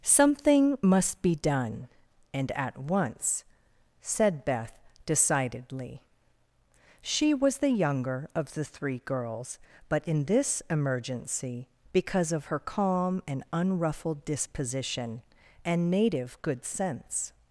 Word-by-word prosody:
"Something 285 -1 +7
must 190 -1 +4
be 175 -2 +3
done, 130 -6 -2 0.5
and 135 -2 -2
at 135 -3 -4
once," 175 +9 0 0.6
said 200 -11 +1
Beth, 115 -5 -2 0.3
decidedly. 130 -5 +1 1.0
She 300 0 +3
was 275 -2 +2
the 285 +1 +2
younger 140 - 0
of 160 -5 -3
the 155 - -4
three 135 -2 -6
girls, 120 -2 -6 0.3
but 150 0 0
in 155 -3 0
this 265 - +2
emergency 130 -3 -3 0.2
because 185 -2 +1
of 155 -4 -3
her 150 -2 -3
calm 185 -1 0
and 135 -3 -6
unruffled 165 -3 -1
disposition 130 -4 -4 0.4
and 170 0 +1
native 185 - +1
good 145 -4 -4
sense. 190 -2 -3
155 Hz, 115 wpm, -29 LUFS, 130-185 Hz, 1.0 s, Something